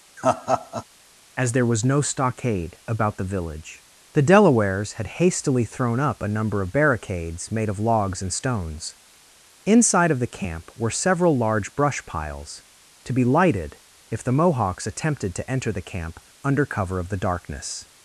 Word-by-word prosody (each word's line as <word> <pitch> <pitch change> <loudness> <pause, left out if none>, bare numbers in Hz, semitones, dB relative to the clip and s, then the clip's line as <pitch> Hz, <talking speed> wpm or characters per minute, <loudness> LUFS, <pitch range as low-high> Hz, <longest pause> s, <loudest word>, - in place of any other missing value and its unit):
As 125 -2 0
there 130 -2 +3
was 115 -1 +1
no 140 +3 +3
stockade 120 - -2
about 110 -2 -1
the 100 - -5
village, 85 -5 -8 0.3
the 150 - +4
Delawares 115 - +6
had 105 - -9
hastily 150 -8 +2
thrown 120 +2 -2
up 150 - -1
a 105 - -3
number 105 -1 -2
of 90 -1 -6
barricades 95 - 0
made 110 0 -2
of 105 -1 -4
logs 105 -4 0
and 95 -1 -5
stones. 85 - -4 0.7
Inside 195 -5 +6
of 145 - +1
the 120 - -1
camp 85 -6 -10
were 115 -1 -3
several 180 0 +3
large 110 -4 -1
brush 145 -2 0
piles 75 -3 -10 0.4
to 130 - -5
be 125 0 +2
lighted 130 - +3 0.3
if 115 - -6
the 125 - -1
Mohawks 130 - +1
attempted 110 - -4
to - - -8
enter 130 -3 -2
the 100 -2 -6
camp 85 -2 -10 0.2
under 140 +1 +2
cover 95 -6 -4
of 90 0 -7
the 105 - -4
darkness. 90 -1 -5
110 Hz, 160 wpm, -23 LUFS, 95-135 Hz, 0.7 s, Delawares